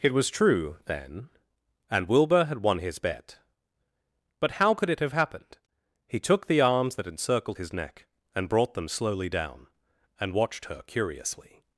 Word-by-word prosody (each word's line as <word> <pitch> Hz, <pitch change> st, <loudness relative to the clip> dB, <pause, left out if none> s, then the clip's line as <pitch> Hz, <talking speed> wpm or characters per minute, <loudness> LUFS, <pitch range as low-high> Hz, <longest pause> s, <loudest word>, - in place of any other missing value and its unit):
It 140 Hz, -2 st, +3 dB
was 135 Hz, -1 st, +3 dB
true, 85 Hz, -, +2 dB
then, 75 Hz, -, -8 dB, 0.6 s
and 90 Hz, -, +1 dB
Wilbur 155 Hz, +8 st, +6 dB
had 150 Hz, -1 st, -7 dB
won 105 Hz, -4 st, +3 dB
his 90 Hz, -3 st, -6 dB
bet. -, -, -6 dB, 1.0 s
But -, -, +1 dB
how 205 Hz, +3 st, +5 dB
could 205 Hz, -3 st, -2 dB
it 160 Hz, -2 st, 0 dB
have 150 Hz, -2 st, 0 dB
happened? 155 Hz, 0 st, -2 dB, 0.5 s
He -, -, -5 dB
took 195 Hz, +2 st, +3 dB
the 155 Hz, -4 st, +5 dB
arms 130 Hz, 0 st, +4 dB
that 105 Hz, -6 st, -7 dB
encircled 105 Hz, +5 st, -2 dB
his 90 Hz, -4 st, -10 dB
neck -, -, -9 dB, 0.3 s
and 95 Hz, -1 st, -3 dB
brought 120 Hz, +2 st, +2 dB
them 80 Hz, -, -6 dB
slowly 95 Hz, +1 st, -2 dB
down, 80 Hz, -7 st, -5 dB, 0.5 s
and 95 Hz, -2 st, -4 dB
watched 110 Hz, +2 st, -1 dB
her -, -, -11 dB
curiously. -, -, -5 dB
115 Hz, 170 wpm, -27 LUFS, 90-150 Hz, 1.0 s, Wilbur